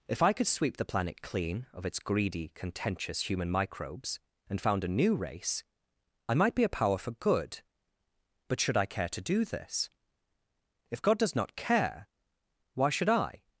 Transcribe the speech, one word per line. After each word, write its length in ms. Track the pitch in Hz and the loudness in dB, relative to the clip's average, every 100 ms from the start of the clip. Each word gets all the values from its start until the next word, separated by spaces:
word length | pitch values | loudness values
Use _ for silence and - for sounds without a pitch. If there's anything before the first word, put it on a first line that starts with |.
| - | -4
If 140 | - | 2
I 120 | 175 | 2
could 140 | 208 - | 4 0
sweep 300 | - 143 - | 2 0 0
the 80 | |
planet 360 | - 98 90 - | -2 0 -2 -6
clean 460 | - 98 82 95 127 | -4 -2 -2 -4 -6
of 120 | - | -8
its 140 | 90 - | -6 -6
greedy, 520 | - 101 101 85 78 | 0 2 2 -2 -8
contentious 720 | - 92 - 110 92 - - | -8 -8 -4 -4 -4 -6 -6
human 260 | - 92 87 | -2 -2 0
microbes, 720 | 92 95 - 71 92 - - _ _ _ | 0 -2 -6 -8 -8 -8 -10 _ _ _
and 100 | 98 | 0
found 240 | 110 98 | 2 2
a 80 | 90 | 2
new 240 | 95 202 | 2 2
race 480 | 170 80 - - - - _ _ _ _ _ - | 0 -4 -6 -6 -6 -10 _ _ _ _ _ 0
I 60 | |
might 220 | 123 214 | 4 4
be 80 | - | 4
a 60 | 220 | 2
power 280 | - 104 98 | 4 2 2
for 140 | - | -2
good, 500 | 117 214 117 71 - _ _ _ _ _ _ _ _ _ | -2 2 2 0 -12 _ _ _ _ _ _ _ _ _
but 120 | 127 | -2
should 180 | - 113 | 2 2
I 80 | |
care 240 | 101 - 87 | 0 -2 -4
to 120 | - | -4
do 220 | 95 202 | -2 0
this? 460 | 226 - - - - _ _ _ _ _ _ _ _ _ _ | 0 -4 -6 -6 -6 _ _ _ _ _ _ _ _ _ _
If 120 | 113 | -2
God 160 | - 220 | 2 2
does 180 | 220 | 2
not 220 | 123 - - | 0 -2 -6
care, 500 | - 233 110 - 104 _ _ _ _ _ _ | 2 2 2 -4 -18 _ _ _ _ _ _
why 160 | 127 139 | 0 0
should 200 | - 185 | 2 2
I?" 320 | 226 73 - _ _ | 2 0 -6 _ _